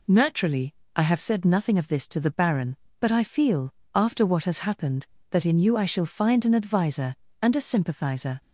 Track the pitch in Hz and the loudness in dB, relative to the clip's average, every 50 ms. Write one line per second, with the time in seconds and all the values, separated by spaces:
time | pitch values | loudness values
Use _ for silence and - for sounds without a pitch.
0 | _ - 185 214 269 311 - - - 160 143 131 131 143 _ - - _ _ - | _ 4 4 4 4 2 0 -2 -2 0 0 -2 -4 -6 _ -16 -20 _ _ 0
1 | 160 156 170 160 - - 220 185 175 180 175 196 - - 208 185 156 - 156 139 | 2 2 2 0 0 -2 -2 2 2 2 2 2 2 0 0 0 0 0 -2 -2
2 | - - - 156 143 156 - - 180 170 151 135 127 123 131 _ - - _ _ | -2 -4 -4 -2 -2 -2 0 0 0 0 0 -2 -4 -6 -8 _ -16 -20 _ _
3 | - 220 226 233 220 - - - 302 269 190 139 131 135 _ - - _ - 196 | -2 0 0 0 -2 -2 -2 0 0 2 2 0 -2 -6 _ -18 -20 _ 0 0
4 | 208 226 - - 220 180 180 165 - 180 160 - - - 202 - 160 139 131 135 | 0 0 0 0 0 2 2 0 0 -2 -4 -4 -4 -6 -6 -4 -4 -4 -4 -4
5 | - _ - - - _ - 175 170 170 165 165 175 220 240 220 202 180 - 190 | -6 _ -20 -20 -12 _ -2 0 0 2 2 2 2 2 2 0 -2 -2 -2 -2
6 | 170 160 - - 214 226 247 240 226 233 226 233 208 202 214 190 170 151 139 - | -4 -4 -4 -2 0 2 2 2 2 2 0 0 0 0 -2 0 0 0 -2 -4
7 | 131 127 135 _ - - - _ - 233 240 294 - - - 214 170 - 151 - | -6 -6 -6 _ -16 -20 -10 _ 0 0 0 0 -2 0 0 0 0 -2 -4 -4
8 | 156 139 135 131 - 135 127 135 _ _ | -4 -4 -4 -4 -4 -6 -6 -8 _ _